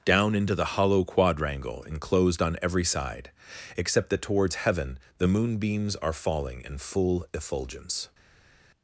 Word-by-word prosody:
Down 100 +3 +5
into 100 0 +2
the 90 - +1
hollow 100 -1 +3
quadrangle 75 -8 0
enclosed 85 +4 +1
on 85 -1 +1
every 90 0 0
side, - - -1 0.5
except - - +2
that - - -1
towards 100 -4 +1
heaven 65 -2 -1 0.2
the 90 - +3
moonbeams 105 0 +1
are 80 - -2
falling 70 -5 -4
in 70 +3 -11
full 90 +3 -1
effulgence. - - -5
90 Hz, 135 wpm, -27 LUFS, 75-100 Hz, 0.5 s, Down